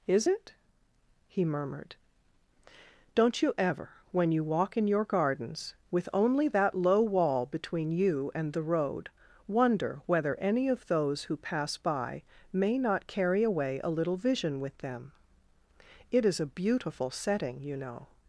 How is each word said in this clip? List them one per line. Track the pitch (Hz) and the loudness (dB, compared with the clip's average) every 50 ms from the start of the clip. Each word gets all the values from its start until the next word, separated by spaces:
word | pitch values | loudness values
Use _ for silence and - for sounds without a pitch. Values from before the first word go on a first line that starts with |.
| _ | _
"Is | - 185 214 220 | 2 2 4 4
it?" | 339 381 453 _ - - _ _ _ _ _ _ _ _ _ _ _ _ _ _ | 2 0 0 _ -16 -20 _ _ _ _ _ _ _ _ _ _ _ _ _ _
he | _ - 196 175 | _ -2 -2 0
murmured. | 160 151 147 147 135 143 147 - - - _ _ _ _ _ _ _ _ _ _ _ _ _ _ - - - - - - - - _ _ | 0 0 -4 -4 -6 -8 -12 -14 -16 -20 _ _ _ _ _ _ _ _ _ _ _ _ _ _ -20 -20 -20 -20 -20 -20 -20 -20 _ _
"Don't | - 226 247 - - | 4 4 4 4 2
you | 320 285 - | 0 0 2
ever, | - 190 180 151 - - - - - _ _ - | 0 0 0 0 -4 -10 -16 -18 -20 _ _ 0
when | 180 175 165 | 2 2 4
you | 160 156 156 | 2 2 2
walk | 156 156 165 185 196 - | 0 0 0 0 0 0
in | 233 214 | 0 0
your | 208 202 208 214 | 2 2 0 0
gardens, | - - 185 156 139 135 147 117 113 156 - - - - _ _ _ | 0 0 2 2 2 0 -2 -6 -10 -10 -12 -12 -14 -16 _ _ _
with | - 175 175 - - | -2 -2 -2 0 0
only | - 208 240 262 277 302 | 2 2 2 2 2 0
that | 294 - 202 196 196 - | 2 2 2 2 2 2
low | 185 175 180 190 208 | 2 2 4 4 4
wall | 233 220 196 185 170 151 135 127 123 | 4 2 2 2 2 2 2 0 -2
between | 131 - 160 - - - 165 160 156 | -2 -6 -8 -6 -4 -4 -2 -2 0
you | 165 170 196 196 156 135 139 143 - | 0 2 2 2 2 0 -2 -4 -4
and | 160 160 151 147 | -4 -4 -2 -4
the | 170 | -4
road, | 156 156 170 165 147 135 - - - - _ _ - - - - _ | -2 0 0 0 0 0 -4 -6 -10 -12 _ _ -20 -20 -20 -20 _
wonder | - 196 233 254 247 226 180 147 117 131 143 - | -2 2 4 4 4 4 2 0 -4 -6 -8 -2
whether | - 175 165 147 147 135 - | 0 0 2 2 0 -2 0
any | - 196 214 247 262 269 | 0 0 0 2 2 0
of | 254 - - | 0 -2 0
those | - 180 156 151 143 147 147 - | 0 0 2 2 0 -2 -4 -4
who | - 160 | -6 -6
pass | - - - 180 151 147 147 - | -6 -4 -6 -4 -4 -4 -4 -6
by | - - 175 151 135 120 123 139 147 _ - - - - - - | -4 -2 -2 -2 -2 -4 -6 -8 -12 _ -18 -20 -20 -16 -4 -2
may | 185 190 208 240 | 0 2 2 2
not | 269 254 226 196 - - | 0 2 0 0 0 -2
carry | - - 208 185 180 185 202 226 | -6 -2 0 0 2 2 2 2
away | 226 196 156 139 135 135 135 - | 2 2 0 0 -2 -2 -2 -2
a | 170 | -2
little | 160 160 165 170 180 | 0 0 0 0 -2
vision | 185 190 254 262 - - 160 139 135 | 0 0 0 0 0 0 -2 -2 -2
with | 135 139 - | -4 -6 -8
them? | - - 135 123 120 127 139 - _ _ _ _ _ _ _ _ _ _ _ _ _ - - - - - _ | -8 -10 -8 -8 -10 -12 -16 -20 _ _ _ _ _ _ _ _ _ _ _ _ _ -20 -20 -20 -20 -8 _
It | - 247 220 | 2 4 4
is | 202 170 - | 4 2 2
a | 160 139 - | -4 -4 -4
beautiful | - 180 214 247 247 - - - - 131 127 | -2 0 2 2 2 0 -4 -4 -4 -4 -4
setting, | - - - 202 202 208 160 127 127 135 | -4 -4 -2 -2 -2 0 -2 -4 -6 -6
you | 139 143 143 | -8 -8 -6
know." | 135 135 127 120 127 139 - - _ _ | -6 -8 -8 -10 -12 -16 -18 -20 _ _